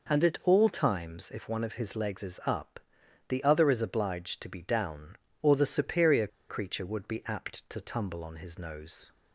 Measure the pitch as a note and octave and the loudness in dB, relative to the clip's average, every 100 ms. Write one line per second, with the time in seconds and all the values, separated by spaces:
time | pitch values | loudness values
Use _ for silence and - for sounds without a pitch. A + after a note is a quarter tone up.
0 | - D3 E3 - - F#3+ G#3+ - C#3 F#2 | 2 4 4 2 4 6 6 4 2 2
1 | E2 E2+ - - - A2+ A2+ - G#2+ A2 | -4 -8 -8 -10 -4 -2 -2 -4 -4 -2
2 | G#2 G2 F#2+ - - F#2+ - - _ _ | -4 -4 -8 -4 -4 -4 -6 -18 _ _
3 | _ _ _ C3 C#3 D#3 D3+ A#2 G#2+ A2+ | _ _ _ 2 4 6 6 4 0 0
4 | G2+ F2+ F2 - F#2 F2+ E2+ A#2 F#2 D2+ | 0 -2 -6 -10 -8 -10 -2 0 0 -6
5 | D2+ - _ _ D3+ C#3 C#3+ - - F3 | -12 -18 _ _ 2 4 4 2 0 2
6 | E3 C3+ G#2 _ _ - F#2+ - F#2 G#2 | 4 4 2 _ _ -6 -6 -6 -4 -6
7 | - F2+ - G#2+ - - _ G2+ - A#2 | -4 -6 -4 -6 -8 -14 _ -10 -6 -4
8 | G2+ E2+ D#2+ D#2+ F2 E2 E2+ D#2 D#2 - | -4 -4 -8 -10 -10 -8 -8 -8 -12 -14
9 | - _ _ | -14 _ _